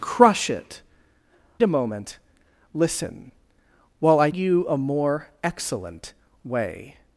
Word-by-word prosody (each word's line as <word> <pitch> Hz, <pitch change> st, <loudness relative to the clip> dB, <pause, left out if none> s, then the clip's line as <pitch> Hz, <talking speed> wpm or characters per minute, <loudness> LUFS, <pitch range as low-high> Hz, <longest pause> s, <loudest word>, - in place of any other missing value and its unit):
Crush 245 Hz, -, +5 dB
it! -, -, -8 dB, 0.8 s
A 230 Hz, -, +6 dB
moment, 115 Hz, -, -3 dB, 0.6 s
listen, 165 Hz, +1 st, -3 dB, 0.7 s
while 160 Hz, -1 st, +6 dB
I 150 Hz, 0 st, +5 dB
you 180 Hz, +1 st, +1 dB
a 150 Hz, -, 0 dB
more 145 Hz, +2 st, -2 dB, 0.2 s
excellent 95 Hz, -, -6 dB, 0.3 s
way. -, -, -6 dB
155 Hz, 100 wpm, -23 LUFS, 140-175 Hz, 0.8 s, A